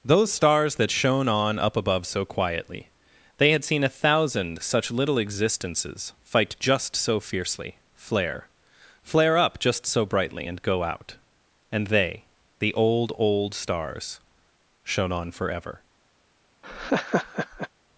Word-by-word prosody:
Those 215 0 +5
stars 150 -4 +4
that 115 -7 +1
shone 135 +2 +2
on 105 -1 +1
up 105 +1 0
above 95 -3 0
so 100 0 -2
quietly, 90 -3 -4 0.5
they 145 +2 +7
had 155 -3 +3
seen 150 -1 +1
a 135 - +4
thousand 135 - +1
such 115 -2 0
little 135 +2 +1
existences 100 -5 -2
fight - - +1
just 135 0 +1
so 110 -2 +1
fiercely, 90 -4 -5 0.2
flare - - -3 0.6
flare 160 0 +4
up 175 - +3
just 125 0 0
so 115 -3 +2
brightly 95 - -2
and 90 +1 -9
go 90 -2 0
out; 85 - -7 0.5
and 105 -2 -2
they, 100 -5 +1 0.3
the 105 0 +1
old, 115 +1 +2
old 100 -2 +1
stars, 85 -5 -5 0.6
shone 90 -1 -1
on 85 -1 -5
forever. - - -7
110 Hz, 130 wpm, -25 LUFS, 95-135 Hz, 0.6 s, they